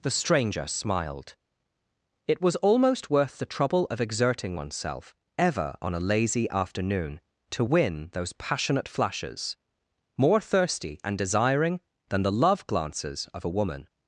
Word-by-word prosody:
The 140 - -1
stranger 120 - +2
smiled. 80 - -3 0.9
It 155 - +1
was 180 -1 +3
almost 245 +7 +4
worth 145 -2 +2
the - - -5
trouble 180 +6 +1
of - - -3
exerting 115 -4 0
oneself, 75 -2 -7 0.2
ever 175 -1 +1
on 90 0 -3
a 85 - -3
lazy 110 +4 +1
afternoon, 95 -4 -3 0.3
to 120 - 0
win 105 - +2
those 90 0 -5
passionate - - -1
flashes, - - -3 0.6
more 150 - +6
thirsty 180 - 0
and 100 0 -3
desiring 130 - +2 0.3
than 95 0 0
the 100 0 +1
love 185 - +3
glances 75 -6 -4
of - - -10
a 85 - -2
woman. 85 -6 -3
105 Hz, 140 wpm, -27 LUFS, 90-150 Hz, 0.9 s, more